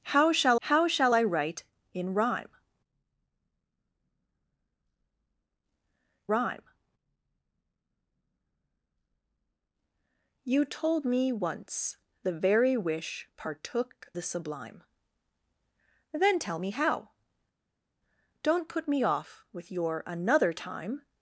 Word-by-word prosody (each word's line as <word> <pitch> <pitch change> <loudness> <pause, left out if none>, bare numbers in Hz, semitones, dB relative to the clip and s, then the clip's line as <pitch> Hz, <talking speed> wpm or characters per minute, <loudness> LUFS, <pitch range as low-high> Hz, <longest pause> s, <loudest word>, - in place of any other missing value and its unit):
How 295 +3 +5
shall 265 -7 +6
how 310 +6 +4
shall 270 -8 +4
I 230 0 +6
write 165 -5 -1 0.3
in 180 +1 -4
rhyme 220 +4 0 3.8
rhyme? - - 0 3.8
You 275 +3 +2
told 315 0 -1
me 255 +1 +2
once 180 -9 -4 0.2
'the 185 - -1
very 215 +10 +4
wish 165 -7 -4
Partook 235 - -6
the 175 - -6
sublime.' 165 -5 -7 1.3
Then 370 +3 +4
tell 165 - -4
me 185 +3 -4
how! 300 +9 0 1.3
Don't 320 +2 +1
put 325 -1 -5
me 285 -2 +1
off 440 0 -1
With 175 -1 -13
your 165 -3 -3
'another 175 - +3
time'!" 235 - -8
240 Hz, 90 wpm, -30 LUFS, -, 3.8 s, shall